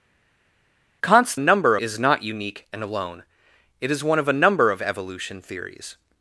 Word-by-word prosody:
Kant's 240 +2 +5
number 185 +8 +4
is 115 -1 -6
not 135 0 +2
unique 105 -2 -9
and 105 +2 -9
alone. 95 -4 -8 0.6
It 130 - -4
is 150 -1 -2
one 155 0 +1
of 150 - -2
a 140 - +3
number 175 - +4
of 95 - -7
evolution 95 0 -8
theories. - - -13
115 Hz, 155 wpm, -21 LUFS, 100-150 Hz, 0.6 s, Kant's